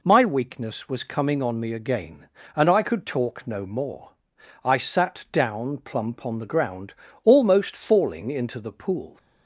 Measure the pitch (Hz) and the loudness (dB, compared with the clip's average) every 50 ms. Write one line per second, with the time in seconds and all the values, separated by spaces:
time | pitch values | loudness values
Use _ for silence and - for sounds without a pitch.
0 | _ 175 202 247 254 202 139 135 127 131 - - 117 110 107 - - - 135 120 | _ 8 8 8 8 6 2 0 -2 -2 -6 -8 -8 -8 -8 -12 -8 -8 -8 -8
1 | - - - 151 143 143 147 139 131 120 117 113 113 113 113 113 110 123 127 107 | -8 -6 -2 -2 0 0 0 0 0 -2 -2 -2 -4 -4 -6 -6 -4 -4 -4 -4
2 | 87 80 82 73 - _ _ - - - - 151 151 165 180 214 214 - 240 190 | -4 -10 -16 -20 -20 _ _ -20 -20 -10 -4 0 2 2 2 2 0 -2 -4 -4
3 | - - - 143 123 120 - - - 120 110 98 98 95 104 120 143 131 92 - | -4 -6 -4 -2 -2 -2 -4 -10 -10 -8 -8 -8 -8 -8 -6 -6 -6 -6 -10 -12
4 | - - _ _ _ _ _ _ - - - - _ - 113 131 - - - 185 | -16 -20 _ _ _ _ _ _ -20 -20 -20 -6 _ 0 0 0 0 -2 0 0
5 | 180 185 - - - _ - 160 131 113 104 110 120 135 147 135 _ - - 127 | 0 0 -2 -16 -18 _ 0 0 0 0 -2 -6 -6 -6 -6 -8 _ -6 -4 -4
6 | 107 117 120 - - 123 113 113 113 104 151 165 143 98 92 90 98 98 - _ | -4 -4 -6 -6 -8 -8 -6 -6 -8 -2 -2 -2 -2 -2 -4 -10 -14 -16 -18 _
7 | - - - _ _ 220 254 285 247 202 185 202 196 - - - - - 220 202 | -20 -20 -20 _ _ 8 8 8 8 6 4 4 2 -2 -12 -14 0 2 4 4
8 | 165 110 80 82 92 117 147 135 123 117 - 120 104 113 - _ - - 190 160 | 4 0 -4 -6 -6 -6 -4 -4 -4 -4 -6 -8 -10 -10 -12 _ -6 -4 -4 -4
9 | 78 80 - _ _ _ _ _ _ | -6 -12 -20 _ _ _ _ _ _